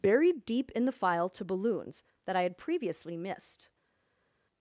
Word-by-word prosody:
Buried 260 - +6
deep 245 +4 0
in 235 +2 +2
the 265 - +3
file 180 -7 +2
to 205 +3 -9
balloons 190 +5 -1 0.2
that 190 - -2
I 185 - +5
had 180 0 -1
previously 170 - -3
missed. 180 +2 -8
190 Hz, 155 wpm, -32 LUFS, 180-245 Hz, 0.2 s, Buried